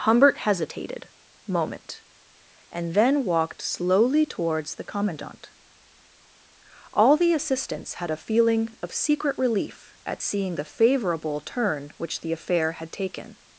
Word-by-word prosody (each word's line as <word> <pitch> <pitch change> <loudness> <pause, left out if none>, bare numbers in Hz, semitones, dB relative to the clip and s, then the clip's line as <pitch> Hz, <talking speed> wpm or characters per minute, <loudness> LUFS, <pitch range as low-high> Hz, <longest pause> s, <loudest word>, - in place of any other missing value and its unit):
Humbert 240 +6 +7
hesitated 185 -7 -3 0.4
moment - - -4 0.7
and 170 -1 -5
then 265 +7 +4
walked 165 -5 0
slowly 225 +12 +3
towards 160 - -3
the - - -10
Commandant. 200 -6 -5 1.4
All 295 - +6
the 340 +1 +4
assistants 265 -4 -2
had 175 -1 -6
a 155 - -2
feeling 225 +3 +2
of - - -7
secret 300 -1 +1
relief 240 -6 -2
at - - -5
seeing 195 -3 -1
the 145 - -4
favorable 170 - +1
turn 155 - -3
which 165 -1 -5
the 165 - -4
affair 165 -1 0
had 165 0 -11
taken. 190 -1 -7
195 Hz, 130 wpm, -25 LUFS, 165-240 Hz, 1.4 s, Humbert